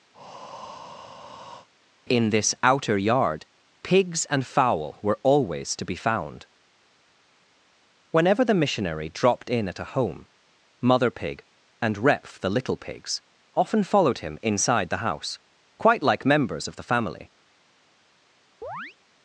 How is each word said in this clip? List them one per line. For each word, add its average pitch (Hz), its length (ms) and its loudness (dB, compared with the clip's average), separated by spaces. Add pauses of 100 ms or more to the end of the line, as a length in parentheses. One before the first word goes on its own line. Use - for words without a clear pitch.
(2000)
In 117 200 2
this 107 340 0
outer 127 320 4
yard 98 500 0 (380)
pigs 180 460 2
and 135 160 0
fowl 98 560 0
were 104 220 0
always 104 520 2
to 95 100 -8
be 92 100 -4
found. 87 500 -4 (1700)
Whenever 185 320 4
the 226 100 4
missionary 85 560 0
dropped - 400 2
in 113 180 0
at 90 120 -8
a - 140 -10
home, 110 340 -4 (520)
mother 123 300 4
pig 73 340 -8 (380)
and 110 140 0
repf 117 440 0
the 95 100 -2
little 101 280 -2
pigs - 440 -10 (340)
often 185 280 2
followed 175 360 4
him 76 220 -8
inside 104 460 0
the 98 160 -4
house, 85 340 -6 (420)
quite 226 240 2
like 117 220 2
members 127 420 2
of 85 80 -12
the - 140 -14
family. 110 420 -4 (1900)